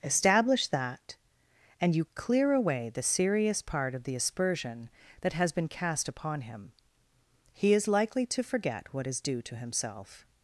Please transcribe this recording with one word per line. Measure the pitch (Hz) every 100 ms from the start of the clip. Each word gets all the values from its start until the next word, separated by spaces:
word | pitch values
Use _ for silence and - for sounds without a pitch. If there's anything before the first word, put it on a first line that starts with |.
Establish | 147 - 196 208 233 262 -
that, | 139 127 123 - - _ _ _ _ _ _
and | 175
you | 160 160
clear | - - 254 277
away | 269 196 131 117
the | 123
serious | - - 185 214 214 202
part | - 151 131
of | 131
the | 123
aspersion | 127 - - 185 170 123 117 113 _ - -
that | -
has | 160 175
been | 175 160
cast | - 175 156 -
upon | - 156 151
him. | 113 110 98 _ _ _ _ _ _ _ _
He | - 202
is | 208 208
likely | 202 220 262 247
to | -
forget | 240 247 165 110 -
what | 135 131
is | 127
due | 143 123
to | - 117
himself.' | 120 - 117 101 95 - - _